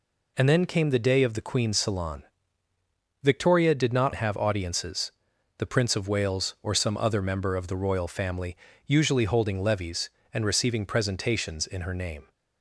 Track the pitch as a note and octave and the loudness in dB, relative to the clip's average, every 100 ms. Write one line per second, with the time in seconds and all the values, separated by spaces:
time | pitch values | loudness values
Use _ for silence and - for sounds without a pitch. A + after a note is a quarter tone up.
0 | _ _ _ - C3 E3 F3+ E3+ D#3 B2+ | _ _ _ 2 4 4 4 2 2 2
1 | B2 C3+ B2+ A2 - B2+ A#2 G2+ - F#2+ | 4 4 4 0 -4 0 0 0 -2 -2
2 | E2 C#2+ - _ _ _ _ _ _ _ | -4 -8 -14 _ _ _ _ _ _ _
3 | _ _ C#3 C3 F3 F3 E3 C#3 B2+ B2 | _ _ 0 2 4 4 4 4 2 2
4 | C3+ - A2 G2+ G#2+ G#2 F2+ E2+ F2+ F#2 | 0 0 -4 0 0 0 -2 -4 -6 -8
5 | - _ _ _ _ - G#2 - A#2+ A2 | -8 _ _ _ _ -8 0 0 2 -2
6 | G2 G2+ G2+ F#2+ - - G#2 G2 A2+ G#2 | 0 0 0 -2 -6 -8 -4 -2 -2 0
7 | A2 G#2 F#2+ F#2+ F#2+ F#2 F#2 F#2 G2 F#2+ | 0 0 -2 -2 -2 -2 -4 -4 -2 -2
8 | F2 - F#2+ F2+ F2+ - - _ - C#3+ | -4 -4 -4 -4 -8 -10 -20 _ 0 2
9 | D3+ C3+ G#2 A#2 G#2+ F#2+ G2+ G#2 E2+ E2+ | 2 2 2 2 2 0 0 0 -4 -6
10 | - _ _ A#2+ G#2+ - B2 A2+ G2+ A#2+ | -8 _ _ -4 0 0 0 -2 -2 -2
11 | G2+ F#2 - A2+ - D#2+ - F#2 F2 F2+ | -2 -4 -2 -2 -4 -8 -8 -6 -6 -6
12 | F2+ D2+ - _ _ _ | -6 -8 -16 _ _ _